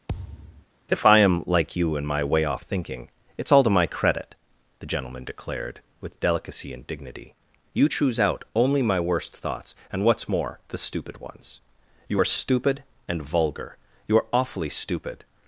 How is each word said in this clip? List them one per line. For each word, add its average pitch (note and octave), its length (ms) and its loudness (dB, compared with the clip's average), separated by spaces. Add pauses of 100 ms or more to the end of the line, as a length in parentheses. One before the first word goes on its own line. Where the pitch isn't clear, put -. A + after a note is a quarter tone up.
(880)
"If - 160 0
I G#2+ 140 8
am F#2 260 6
like E2+ 300 2
you E2 200 2
in C#2+ 80 -2
my D2 200 0
way D#2 200 2
off C#2+ 200 -4
thinking, D#2 480 -6 (280)
it's - 140 -2
all C#3 140 10
to A#2 40 4
my F#2 180 4
credit," - 500 -2 (420)
the - 60 -10
gentleman B1+ 400 -6
declared, B1 560 -8 (180)
with - 220 -10
delicacy E2 500 -2
and B1+ 160 -12
dignity. C2+ 480 -10 (380)
"You C3+ 160 4
choose B2 320 0
out F2 240 2 (100)
only C3+ 300 2
my G2 160 2
worst F2 360 -2
thoughts, - 380 -8 (180)
and F#2+ 120 -2
what's A2+ 240 2
more, D#2 400 -4
the F#2 100 -6
stupid - 420 -4
ones. - 400 -12 (480)
You G2+ 140 0
are - 60 4
stupid - 580 0 (240)
and F2 140 -2
vulgar. D2+ 560 -2 (320)
You A2 80 6
are - 160 2
awfully A2 340 -2
stupid. - 560 -6 (240)